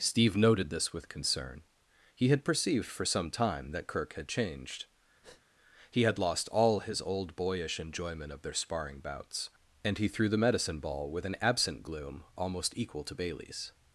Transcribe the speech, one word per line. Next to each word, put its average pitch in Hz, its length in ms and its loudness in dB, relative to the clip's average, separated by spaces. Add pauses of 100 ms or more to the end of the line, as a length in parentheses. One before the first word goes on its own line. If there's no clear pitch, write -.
Steve 113 340 4
noted 104 360 6
this 80 200 -2
with 85 160 -6
concern. 69 540 -4 (540)
He 127 140 4
had 139 140 4
perceived 151 440 2
for - 180 -6
some 90 240 0
time 73 420 0
that 82 140 -4
Kirk - 280 -4
had 76 140 -10
changed. 71 600 -4 (1040)
He 120 140 4
had 104 140 4
lost 87 300 0
all 110 320 6
his 85 220 -6
old 92 340 -4
boyish 90 460 -2
enjoyment 80 520 -6
of 71 100 -14
their 76 120 -6
sparring 73 460 -4
bouts, - 500 -8 (340)
and 104 140 0
he 104 80 2
threw 107 220 2
the 104 100 4
medicine 107 400 2
ball 71 320 -4
with 85 160 -4
an 95 140 -2
absent 98 420 2
gloom 71 400 -8 (140)
almost 90 420 -2
equal 120 240 -4
to - 140 -10
Bailey's. - 580 -6 (220)